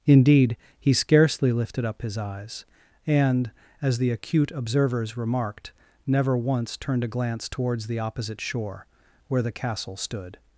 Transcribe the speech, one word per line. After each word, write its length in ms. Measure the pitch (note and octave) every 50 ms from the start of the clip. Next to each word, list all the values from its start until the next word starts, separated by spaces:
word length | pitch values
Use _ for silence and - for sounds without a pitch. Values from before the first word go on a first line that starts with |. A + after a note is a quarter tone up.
| _
Indeed, 520 | D3 C#3+ C3+ B2 C#3+ D3 C#3+ C3 A#2 A2 _ _ - _ _
he 140 | - C#3 B2+
scarcely 580 | - - - D3+ D3+ D#3+ D3 - - C#3 B2+
lifted 340 | A#2 A#2 A2+ - - C3 A#2+
up 160 | A2+ G#2+ _
his 160 | - A2+ F#2+
eyes, 480 | A2+ G#2 G2+ G2 G2 G2+ A2 - - - _ _ _ _ _ _ _ _
and, 460 | D#3 D3+ C#3+ C#3 C3+ B2+ B2+ B2 A2 _ _ _ _ _ _
as 160 | C#3+ C3+ B2
the 120 | A#2 B2+ B2
acute 420 | A#2 - - - - D#3+ C#3+ -
observers 680 | - C3+ A#2+ A2+ A#2 C#3+ C#3 C3 B2 A#2+ A2+ A2 A2
remarked, 540 | B2 A#2 A2+ B2 B2+ A#2 G#2 G#2 - - - _ _ _ _ _ _ _
never 300 | C3+ C3+ C#3 C3+ C3+ B2+
once 420 | A#2+ A#2 C3 C3+ A#2+ A#2 - -
turned 260 | - - - C3 B2 A#2+
a 40 |
glance 400 | A#2 A2 B2 B2 A#2 A#2 A2 -
towards 400 | - - - B2 B2 A#2+ A#2 G#2+
the 120 | G#2+ A#2 A2+
opposite 400 | A2 A2 - - A2 G#2+ G#2+ -
shore, 460 | - - - B2 G#2+ G2+ F#2+ F#2 - _ _ _ _ _ _ _ _
where 160 | _ C3+ B2+
the 100 | A2+ A#2
Castle 440 | - - - B2 A2 - - - F#2+
stood. 420 | - - - A#2+ G#2 F#2 F2+ F2+ _ _ _ _